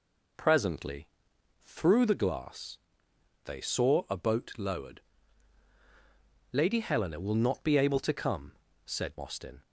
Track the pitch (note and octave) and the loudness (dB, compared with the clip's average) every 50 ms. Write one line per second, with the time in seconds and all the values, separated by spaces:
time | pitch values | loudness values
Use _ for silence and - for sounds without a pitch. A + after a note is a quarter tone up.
0 | _ _ _ _ _ _ _ - - D#3 D#3+ D3 G#2 F#2 D#2 D2 - D2 C#2+ C#2+ | _ _ _ _ _ _ _ 0 4 4 6 6 4 0 -2 -4 -6 -8 -8 -8
1 | D2 _ _ _ _ _ _ _ _ _ _ _ _ - - - - E3 G#3 B3 | -12 _ _ _ _ _ _ _ _ _ _ _ _ -20 -12 0 4 4 6 6
2 | B3 G#3 F#3+ B2 G#2+ F#2 D#2+ C2 C2 - - - - - - _ _ _ _ _ | 4 4 2 2 2 0 0 -2 -8 -12 -14 -14 -14 -14 -14 _ _ _ _ _
3 | _ _ _ _ _ _ _ _ _ - C#2+ C2+ - - - - B2 B2+ C#3+ E3+ | _ _ _ _ _ _ _ _ _ -8 -8 -6 -6 -4 0 2 2 4 2 2
4 | - - G2 F2+ - A2+ A2 B2 - - - - G2 G2 F#2 D#2 C2+ B1+ - - | 0 -2 -6 -2 0 0 0 0 -4 -8 -10 -6 -4 -4 -4 -4 -6 -10 -14 -20
5 | _ _ _ _ _ _ _ _ _ _ _ - _ _ _ _ _ - - - | _ _ _ _ _ _ _ _ _ _ _ -20 _ _ _ _ _ -20 -20 -20
6 | - - _ _ _ _ _ _ _ _ - C3 D#3 G3 A3+ A#3 A3 - D#3 B2 | -20 -20 _ _ _ _ _ _ _ _ 0 0 2 2 2 -2 -2 0 0 0
7 | G2 E2 D#2 D#2 F#2 G2+ G#2+ A2+ A#2 A#2+ B2+ - _ D#3 D3 C#3+ C3+ C#3+ C#3 C#3 | 0 -2 -4 -4 -2 0 2 2 2 2 0 0 _ 2 4 4 4 4 2 2
8 | - - D3 - - C#3+ G2+ D2+ C#2+ C#2+ - _ _ _ _ _ _ - - - | 0 -2 -4 0 0 -2 -2 -2 -6 -14 -18 _ _ _ _ _ _ -10 -6 -6
9 | F#2 D2+ - - C#2+ - - - - C2 B1 D2 _ _ | -6 -6 -6 -10 -12 -10 -10 -12 -12 -12 -14 -16 _ _